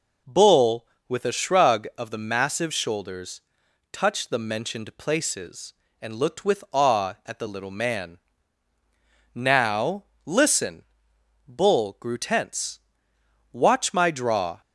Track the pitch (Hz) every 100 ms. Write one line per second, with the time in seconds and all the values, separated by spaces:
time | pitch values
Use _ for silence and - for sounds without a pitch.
0 | _ _ - 127 208 156 120 117 _ _
1 | _ 123 123 - - 185 151 110 110 -
2 | 113 110 107 117 139 - 165 - - 104
3 | 95 92 90 - _ _ _ _ _ -
4 | 196 208 - 120 110 110 113 117 107 -
5 | - 160 - 98 87 - - _ _ _
6 | 110 110 156 - 196 196 - 135 139 110
7 | 95 - - 117 110 98 95 98 120 110
8 | 87 87 _ _ _ _ _ _ _ _
9 | _ _ _ 120 131 135 113 104 131 196
10 | _ _ - 196 294 - 104 82 _ _
11 | _ _ _ _ - 123 202 151 104 -
12 | 120 120 - 214 117 - - - _ _
13 | _ _ _ _ _ 120 170 262 - 185
14 | 175 143 123 107 87 - _